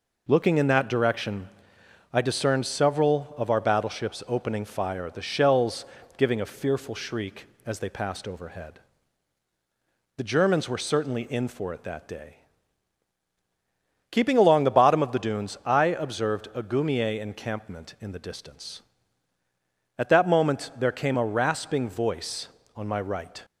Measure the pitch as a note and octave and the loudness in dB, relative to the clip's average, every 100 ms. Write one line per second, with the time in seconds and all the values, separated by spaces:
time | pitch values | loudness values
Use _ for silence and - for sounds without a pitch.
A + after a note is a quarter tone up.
0 | _ _ - D3+ F3+ D#3 C#3+ C3+ A#2+ B2 | _ _ 2 4 4 4 4 4 2 2
1 | A#2 A2+ - G2+ F#2+ - _ _ _ - | 2 0 -6 -6 -10 -18 _ _ _ -20
2 | _ B2 B2+ - C#3+ C3+ B2 - D3 D3 | _ -2 0 0 0 0 -2 2 2 4
3 | D3+ D3 C#3 - A#2 A2 A2 G#2+ G#2+ - | 2 2 -2 -6 0 2 4 2 0 -6
4 | A2 - - A#2+ A2+ G#2+ G#2 - F#2+ F#2 | -6 -8 -4 -4 -2 -6 -6 -4 -4 -4
5 | F2 F#2+ - - C#3+ C3 A#2 - - - | -8 -10 -8 2 4 4 2 -4 -14 -20
6 | - - B2+ A2+ G2+ - C#3 C3+ - A2 | -20 0 0 0 -4 -4 -2 -2 -4 -10
7 | - A#2 G2 - - _ - G#2+ F#2+ - | -6 -6 -6 -10 -20 _ -10 -8 -8 -6
8 | G2+ F#2 G#2 F2 F2 F2+ D#2 - _ _ | -6 -6 -10 -12 -12 -14 -16 -18 _ _
9 | _ _ _ _ _ _ _ _ _ _ | _ _ _ _ _ _ _ _ _ _
10 | _ - A2+ C#3 F#3+ E3+ C3 B2 - D3+ | _ -12 -2 2 4 2 0 -6 -2 -2
11 | C#3+ A#2+ - A#2+ B2 - F#2+ D#2+ - D#2+ | 0 -6 -4 -4 -4 -6 -8 -8 -10 -12
12 | - D#2+ D2+ - _ _ _ _ _ _ | -12 -14 -14 -20 _ _ _ _ _ _
13 | _ _ _ _ _ _ _ _ _ _ | _ _ _ _ _ _ _ _ _ _
14 | _ A3+ B3 B3+ F3+ D#3 C3+ A#2+ C3 D#3 | _ 0 4 6 8 8 6 6 6 6
15 | C#3 A#2+ A2 G#2+ G2+ - B2 C3 D#3+ F3 | 0 0 -2 -4 -6 -8 0 2 2 0
16 | C#3 A2 A2 G#2+ - B2+ G#2 B2+ D#3 C3 | -6 -4 -2 -2 -6 -10 -4 -2 0 0
17 | A2+ G#2+ G#2 G2+ A#2 G#2+ - E2+ D#2+ - | -2 -4 -8 -8 -8 -8 -8 -14 -16 -14
18 | G#2 F#2 F2 - - C2+ - - _ _ | -12 -12 -12 -14 -16 -18 -18 -18 _ _
19 | _ _ _ _ _ _ _ _ _ - | _ _ _ _ _ _ _ _ _ -8
20 | A#2+ E3 F3+ E3 D#3 C#3 - A#2+ B2+ - | 4 4 6 4 4 0 -6 -2 -2 0
21 | C#3+ B2+ A2+ A2 C3+ D#3 - D3 A#2+ F#2+ | -2 0 0 0 0 -2 -4 -4 -4 -2
22 | A#2 E2+ - - - _ _ - G#2 G#2 | -2 -2 -8 -12 -14 _ _ -10 -6 -4
23 | G2 F#2+ E2 - - _ | -4 -6 -8 -18 -20 _